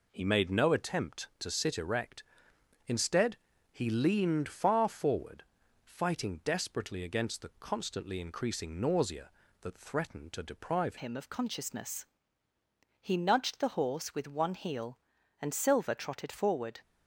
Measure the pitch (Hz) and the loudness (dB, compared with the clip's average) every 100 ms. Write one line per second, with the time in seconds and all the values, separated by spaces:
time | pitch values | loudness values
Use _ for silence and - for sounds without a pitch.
0 | _ - 92 104 90 95 143 147 - 180 | _ -4 4 4 6 4 6 4 2 -2
1 | 82 - - _ - - - 82 82 120 | -2 -6 -14 _ -4 -2 0 -2 -2 -2
2 | - - - - - _ _ _ - 117 | -2 -14 -20 -20 -20 _ _ _ -4 0
3 | - 175 233 - _ _ _ - 120 110 | 4 4 4 0 _ _ _ -4 0 4
4 | 151 208 180 156 143 - 180 220 220 - | 4 4 4 2 0 2 2 4 2 2
5 | 151 104 - - - _ _ _ _ - | 2 2 -4 -16 -20 _ _ _ _ -2
6 | 175 170 104 82 - 175 - - - 95 | -2 0 -2 -2 0 0 -2 -6 -6 -6
7 | 87 113 117 - - _ - 233 - 95 | -2 -2 -2 -4 -10 _ -4 -4 -2 -6
8 | 90 92 85 - 120 - 82 82 127 175 | -4 -6 -6 -4 -4 -2 -6 -2 2 2
9 | 107 73 - _ _ _ 90 - - 147 | 2 -2 -14 _ _ _ -12 -12 -4 -4
10 | 165 - 71 - 87 - - 175 160 - | -4 -10 -10 -10 -10 -12 -2 0 0 -4
11 | 123 123 - - 247 - - 110 - - | -8 -8 -8 -6 -4 -4 -6 -8 -8 -10
12 | - _ _ _ _ _ _ _ _ _ | -12 _ _ _ _ _ _ _ _ _
13 | - 180 175 240 - - 247 - 131 143 | -2 0 4 4 2 -2 -2 2 0 0
14 | - 147 143 143 165 180 180 127 117 131 | -4 -6 -6 0 0 0 -4 -4 -6 -10
15 | _ _ _ _ 147 - - 269 160 117 | _ _ _ _ -4 2 4 4 4 -2
16 | - 135 139 - 208 160 113 - _ _ | -4 -6 -10 0 0 2 -2 -8 _ _